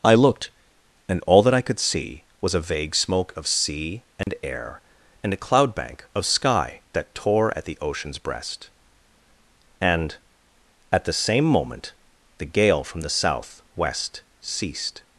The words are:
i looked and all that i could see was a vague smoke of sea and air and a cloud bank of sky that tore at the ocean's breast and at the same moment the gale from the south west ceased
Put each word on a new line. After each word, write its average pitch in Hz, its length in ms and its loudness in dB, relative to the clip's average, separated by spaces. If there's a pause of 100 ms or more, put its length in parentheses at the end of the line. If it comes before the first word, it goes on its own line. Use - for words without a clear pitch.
i 110 120 8
looked 127 340 4 (580)
and 95 200 0
all 95 160 10
that 127 100 6
i 127 80 2
could 123 180 -4
see 65 440 -4 (180)
was 92 140 0
a 87 40 2
vague 78 360 -4
smoke 92 420 0
of - 80 -12
sea 80 560 -4 (160)
and - 240 -4
air 62 400 -10 (420)
and 104 80 -2
a 98 120 -6
cloud 131 320 2
bank 65 300 -10 (100)
of 101 100 -2
sky 110 560 0 (120)
that - 200 -4
tore 107 420 0
at - 100 -8
the 78 160 -10
ocean's 73 360 -6
breast - 540 -10 (1120)
and 85 340 0 (760)
at 110 120 2
the - 100 -4
same 123 300 0
moment 76 500 0 (440)
the 85 80 -8
gale 90 400 2
from 85 160 -8
the 73 80 -6
south - 520 -4 (140)
west - 460 -4 (180)
ceased - 640 -8 (140)